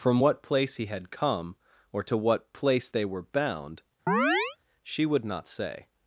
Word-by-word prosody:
From 125 0 +5
what 145 +2 +5
place 135 -1 +1
he 115 - -4
had 95 -3 -8
come, 95 - -1 0.3
or 100 0 -2
to 115 - -1
what 110 0 +2
place 130 -2 +2
they 105 - 0
were 95 -3 -4
bound, 80 - -2 1.0
she 155 - 0
would 145 -5 +2
not 95 -5 -6
say. - - -7
115 Hz, 170 wpm, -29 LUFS, 95-135 Hz, 1.0 s, From